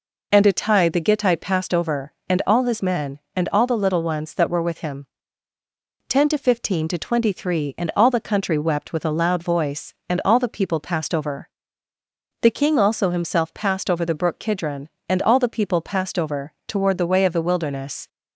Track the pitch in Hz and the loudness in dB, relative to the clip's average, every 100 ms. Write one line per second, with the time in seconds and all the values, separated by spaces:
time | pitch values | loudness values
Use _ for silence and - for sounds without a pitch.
0 | _ _ _ 202 202 - - 208 170 170 | _ _ _ 4 4 2 2 2 4 2
1 | 160 214 202 175 - 185 - 170 165 143 | 0 2 2 0 0 -4 0 -2 0 -4
2 | 139 _ _ 180 - 226 247 226 185 175 | -6 _ _ -2 2 0 0 -2 -2 -2
3 | 143 139 _ - 180 196 240 233 196 180 | -4 -8 _ -4 0 0 0 0 0 0
4 | 165 156 156 - 170 170 170 165 156 139 | 0 -4 -4 -2 0 0 -2 -4 -8 -8
5 | 139 _ _ _ _ _ _ _ _ _ | -14 _ _ _ _ _ _ _ _ _
6 | _ 269 294 294 - 240 - 175 160 170 | _ 0 2 2 0 0 -2 -2 0 -4
7 | - 233 220 185 180 170 147 - 170 - | -2 0 0 -2 -2 -2 -2 -4 -4 2
8 | 240 247 - 208 - 151 160 151 - 160 | 2 2 0 -2 0 0 0 -2 -2 -4
9 | 160 156 170 180 170 170 147 147 - _ | -2 0 0 0 0 0 0 -4 -12 _
10 | - 180 - 240 247 - 196 160 - 170 | -4 -2 2 2 0 -2 -2 -2 -2 -4
11 | - 160 147 139 - _ _ _ _ _ | -2 -2 -2 -8 -10 _ _ _ _ _
12 | _ _ _ _ 233 - 294 302 202 226 | _ _ _ _ 2 2 2 4 2 2
13 | 185 175 170 175 160 - 202 190 - 170 | 0 0 0 -2 -2 -4 -4 -2 -2 0
14 | 170 156 175 - - 214 156 139 147 _ | 0 0 -2 -2 -4 -2 -4 -6 -10 _
15 | - 185 - 254 240 - 208 170 - 196 | -4 0 4 2 2 -2 0 0 0 -4
16 | 185 - 156 143 143 _ - 202 196 180 | -2 -4 -2 -4 -6 _ -6 0 0 0
17 | 175 185 190 165 165 180 151 139 139 - | 2 2 2 2 0 0 -2 -4 -8 -12
18 | - _ _ | -16 _ _